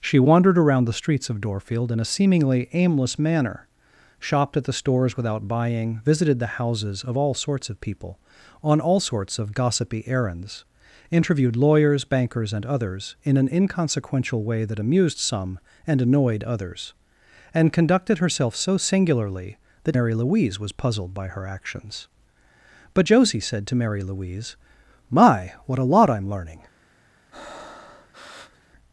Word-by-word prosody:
She 145 - +2
wandered 170 +8 +7
around 140 -7 +4
the 115 - -2
streets 140 - -2
of 110 -4 -6
Dorfield 115 +4 -5
in 115 - -2
a 115 - -2
seemingly 150 - +2
aimless 160 -7 +1
manner, 150 - -1 0.5
shopped 145 0 -1
at 150 - -1
the 135 - -4
stores 130 -3 0
without 110 -5 -4
buying, 115 0 -3
visited 150 -2 +2
the 120 - -5
houses 105 -5 -4
of 125 -1 -6
all 140 -1 0
sorts 140 0 -4
of 100 -4 -11
people, 105 -4 -11 0.4
on 150 0 +3
all 175 +5 +3
sorts 105 - -4
of 105 -3 -7
gossipy 120 -1 -2
errands, 105 -7 -5 0.5
interviewed 160 -8 +2
lawyers, 145 +1 +4
bankers 120 -5 -2
and 105 -1 -6
others 115 -8 -5
in 140 -3 +2
an 135 0 +2
inconsequential 155 - -1
way 110 0 -3
that 110 0 -7
amused 155 - +1
some 95 -5 -3 0.3
and 145 -5 +1
annoyed 125 -4 +2
others, 105 -7 -8 0.6
and 160 -1 +3
conducted 185 +5 +2
herself 140 -9 0
so 190 +1 0
singularly 110 - -1 0.2
that 160 -5 0
Mary 120 -4 0
Louise 120 - 0
was 105 -2 -8
puzzled 105 -8 -5
by 95 -2 -9
her 95 0 -11
actions. 95 +2 -11 0.8
But 190 -1 +4
Josie 215 - +5
said 100 -1 -5
to 125 - -4
Mary 110 -4 -2
Louise: 95 +2 -10 0.5
"My, 90 +1 +6
what 130 -1 -3
a - - 0
lot 210 - +6
I'm 100 -3 -2
learning! 85 -6 -10
125 Hz, 150 wpm, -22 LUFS, 105-150 Hz, 0.8 s, wandered